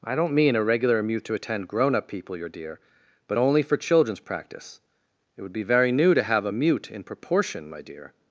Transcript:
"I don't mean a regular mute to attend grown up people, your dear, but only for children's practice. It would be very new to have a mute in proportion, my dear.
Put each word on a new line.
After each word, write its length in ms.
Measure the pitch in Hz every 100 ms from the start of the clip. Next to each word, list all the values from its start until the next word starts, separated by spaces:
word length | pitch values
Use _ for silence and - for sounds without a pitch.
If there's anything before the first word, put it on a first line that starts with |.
"I 120 | -
don't 180 | 135 170
mean 220 | 143 151
a 80 | 117
regular 400 | 107 117 123 113
mute 220 | 107 113
to 80 | -
attend 340 | 110 - 107 90
grown 280 | 107 139
up 120 | 120 -
people, 280 | 98 -
your 140 | 90 85
dear, 300 | 82 80 80 _ _ _ _ _
but 120 | 110
only 260 | 131 151
for 140 | 143 143
children's 420 | - 165 123 95
practice. 640 | - 85 - - - - _ _ _ _ _ -
It 40 |
would 120 | 98
be 100 | 104
very 280 | 98 123 127
new 220 | 127 175
to 80 | 151
have 220 | 104 110
a 60 | 101
mute 420 | 107 156 127 -
in 120 | 107
proportion, 640 | - 104 - 185 190 - 76
my 120 | 78
dear. 320 | 73 71 73 _ _